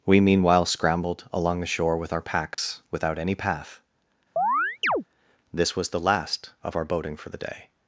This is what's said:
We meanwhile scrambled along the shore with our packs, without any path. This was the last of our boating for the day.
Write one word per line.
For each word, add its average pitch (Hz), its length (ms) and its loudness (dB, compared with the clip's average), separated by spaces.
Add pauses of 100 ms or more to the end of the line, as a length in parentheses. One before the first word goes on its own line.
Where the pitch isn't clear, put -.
We 98 140 8
meanwhile 92 460 6
scrambled 85 640 -2
along 87 280 0
the 85 80 -4
shore 82 280 0
with 82 160 -6
our 82 100 -2
packs, - 680 -6
without 80 300 -2
any 90 160 -2
path. 85 460 -6 (1700)
This 82 220 0
was 90 140 -2
the 90 100 -4
last 87 520 -2 (120)
of 87 140 -6
our 82 80 -2
boating 78 320 -4
for - 140 -16
the - 80 -14
day. - 300 -12 (200)